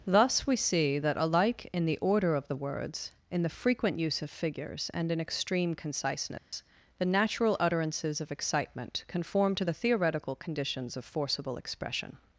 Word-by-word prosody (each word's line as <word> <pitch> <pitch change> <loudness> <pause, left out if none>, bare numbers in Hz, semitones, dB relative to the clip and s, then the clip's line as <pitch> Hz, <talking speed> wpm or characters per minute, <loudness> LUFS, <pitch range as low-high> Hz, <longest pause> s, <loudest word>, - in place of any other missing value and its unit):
Thus 215 +9 +6
we 270 - +5
see 155 - +3
that 145 0 +1
alike 170 +9 +2
in 175 -2 0
the 155 -2 +1
order 190 -4 +3
of 140 0 -3
the 145 - -3
words, 140 +3 -5 0.2
in 175 -1 0
the 165 - +1
frequent 225 -1 +1
use 160 -2 0
of 150 - -8
figures, 150 -3 -4
and 170 0 -1
in 165 0 0
extreme 175 +1 0
conciseness, 150 -2 -4 0.3
the 180 - 0
natural 210 +3 +3
utterances 160 -3 +1
of 155 -2 -7
excitement 145 - -2
conform 195 +3 +1
to 190 - 0
the 170 -2 0
theoretical 165 - +1
conditions 140 -5 -4
of 130 - -8
forcible 140 -4 -2
expression. - - -5
165 Hz, 165 wpm, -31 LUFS, 150-190 Hz, 0.3 s, Thus